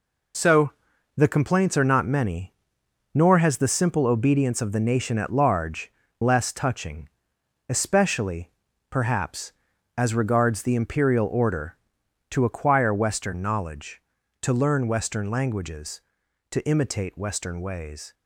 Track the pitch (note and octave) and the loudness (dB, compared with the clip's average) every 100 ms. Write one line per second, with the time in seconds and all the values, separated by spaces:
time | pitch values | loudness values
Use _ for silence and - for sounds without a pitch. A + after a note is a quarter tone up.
0 | _ _ _ - F3 D#3 D3 _ _ _ | _ _ _ 0 4 6 4 _ _ _
1 | _ - D3 D3+ C#3+ F#3 F#3+ D3+ C3+ C3 | _ 2 2 4 2 2 2 2 4 2
2 | G2+ C#3+ A2 E2+ F#2 _ _ _ _ _ | 2 0 0 -4 -8 _ _ _ _ _
3 | _ C3+ E3+ F#3 E3 C3 C3+ - F3+ D#3 | _ 2 6 6 4 2 -2 2 0 2
4 | B2 A#2 C3+ C#3 C3 A#2 G#2+ A2 A2+ B2+ | 2 2 4 2 2 -2 -2 0 0 0
5 | - A2 F#2 B2 C#3+ F#2 D#2+ D#2+ - _ | 0 -2 0 2 2 2 -2 -8 -14 _
6 | _ _ A#2+ B2+ - - C#3 - E2 D2+ | _ _ 2 2 0 -4 -4 -4 -10 -12
7 | C#2+ _ _ _ _ _ - - - G3 | -16 _ _ _ _ _ -6 -6 2 2
8 | G3 - G2 E2+ F2 _ _ _ _ C3+ | 2 0 -4 -6 -12 _ _ _ _ -4
9 | A#2 A2+ D2+ - - _ _ _ _ - | -2 -2 -4 -8 -16 _ _ _ _ -4
10 | B2 A2+ G#2+ A#2+ A#2+ G#2+ - A#2+ A2+ D3+ | -2 0 2 2 2 0 -2 -2 -2 0
11 | C#3 A#2+ G#2 A#2+ A#2 E2+ D#2 _ _ _ | 2 2 0 0 0 -2 -8 _ _ _
12 | _ _ _ - A#2+ - D3 C#3 A2+ G2+ | _ _ _ -2 0 0 2 2 2 2
13 | A2 - G2+ F2 G2 G#2+ E2+ D2+ - - | 0 -2 -6 -6 -4 -4 -6 -12 -16 -20
14 | _ _ _ _ - B2 D3 C#3+ A#2 A2+ | _ _ _ _ -2 0 2 0 0 -2
15 | - A2 G2+ B2 C3+ G#2+ E2+ D#2 D2+ - | -2 -6 -4 -2 -2 -4 -6 -10 -14 -16
16 | _ _ _ _ _ - - D3+ C3 - | _ _ _ _ _ -4 0 0 0 -4
17 | F#2 - G#2 - F#2 F2 F#2+ F#2 D#2 D2+ | -6 -6 -6 -6 -8 -8 -8 -8 -10 -14
18 | - _ | -18 _